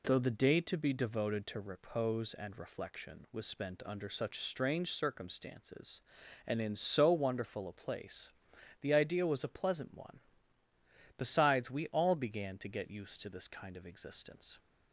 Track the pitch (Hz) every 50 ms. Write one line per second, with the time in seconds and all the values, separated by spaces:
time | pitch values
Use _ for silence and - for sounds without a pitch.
0 | - 143 131 131 123 131 113 - 127 135 151 170 165 - 180 160 151 143 135 131
1 | 131 110 110 110 104 107 104 104 101 - - 110 98 98 92 - - - - 117
2 | 113 113 110 113 110 104 - - 101 104 98 - 95 - - - 90 - - -
3 | - - 80 82 - _ - 110 107 - - - 104 92 92 - - - 104 101
4 | 101 98 - - 113 104 - - - - - - 131 131 151 170 180 165 - -
5 | 156 143 - - 90 90 - - - - - - - - - - - - - -
6 | _ _ - - - - - - - - 117 113 110 107 104 - - - - -
7 | 147 165 175 160 143 127 127 120 117 - - 110 95 87 - - - - 117 -
8 | - - - - - - _ _ _ _ - - - - - _ - 139 147 147
9 | 151 151 170 180 180 170 147 131 - - _ - - 185 185 156 - - - -
10 | - - - - _ _ _ _ _ _ _ _ _ _ _ _ _ _ _ -
11 | - - _ - 131 - - 165 151 147 139 131 120 - 127 143 165 - - 156
12 | 170 180 180 151 127 110 107 107 101 95 95 92 - 101 98 107 90 - 98 104
13 | 98 95 - - - 101 95 92 - - - - - 95 90 90 90 90 - -
14 | - 78 - - - - - - - - - - _ _ _ _ _ _